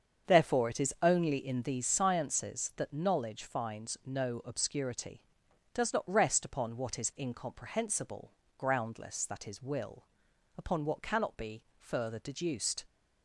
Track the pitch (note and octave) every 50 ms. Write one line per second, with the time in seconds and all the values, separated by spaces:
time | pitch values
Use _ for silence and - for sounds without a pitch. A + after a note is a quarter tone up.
0 | _ _ _ _ _ - F#3+ E3 D3+ - D#3+ C3 A#2 A#2 A#2 - C#3+ C3 - -
1 | - E3+ F3+ F3+ E3+ D#3 C#3+ C3+ C3 C3+ B2+ B2 A#2 D3+ C3+ B2+ B2 - - -
2 | G3 F#3+ F#3 E3+ D3 C3+ - - - G2+ - - - - - - C#3+ - - D3
3 | E3+ G3 F#3 D3 A#2 A2 G#2+ - - - - C3+ A#2 A2 G#2+ G#2+ A2 A#2 - -
4 | _ C3 C3 C3+ C3 B2 A#2+ - - B2 A2+ - - - - C#3+ C3+ B2+ A#2+ -
5 | - - - - _ _ _ _ _ _ _ _ _ _ _ - A#3+ - - -
6 | - - F#3 A3 F#3 C3+ - - - - - C#3 A#2+ A2+ A#2 A#2 C3 A#2 - -
7 | A2+ - - - C#3 B2 A#2+ - - B2 - - G#3+ - - A3 A#3 G#3+ - -
8 | B2+ - G2+ - - - _ _ _ _ _ - - C3 C3+ B2+ A2+ A2+ A2+ -
9 | F#2 F#2 - - - - G2+ - - A2 G2+ - B2+ B2+ D3 C3+ G#2+ G2 - -
10 | - _ _ _ _ _ _ _ _ _ _ - - - F#3 D#3 D3 D3+ D3 -
11 | - - F#3+ G3+ G#3+ - - - A2+ A2 G#2+ A2+ _ _ _ _ - - - C3
12 | A#2 A2+ A2+ G#2+ _ - C3 - F3 E3+ C#3+ G#2 - - - - - - _ _
13 | _ _ _ _